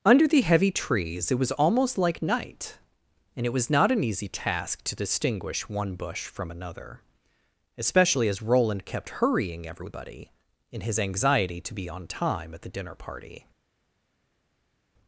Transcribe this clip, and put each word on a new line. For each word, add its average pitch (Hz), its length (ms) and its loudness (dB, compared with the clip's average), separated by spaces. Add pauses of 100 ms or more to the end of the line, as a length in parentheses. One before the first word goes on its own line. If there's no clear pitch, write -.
Under 277 240 8
the 285 140 6
heavy 170 300 6
trees 90 600 -2
it 127 60 2
was 127 140 0
almost 226 440 2
like 175 280 0
night, - 560 -4 (560)
and 120 100 -2
it 120 80 0
was 127 160 0
not 151 220 4
an 233 120 2
easy 104 240 -2
task - 580 -4
to - 100 -4
distinguish 98 760 -4
one 101 240 -2
bush 87 320 -8
from - 240 -8
another, 87 520 -10 (760)
especially 135 500 4
as 101 140 0
Roland 110 440 2
kept - 360 -6
hurrying 95 460 0
everybody, - 640 -12 (400)
in 117 100 -6
his 104 160 -2
anxiety 98 640 0
to - 140 -10
be 92 120 -6
on 85 200 -10
time 82 480 -4
at - 80 -14
the 95 60 -10
dinner 90 260 -8
party. - 500 -12 (1600)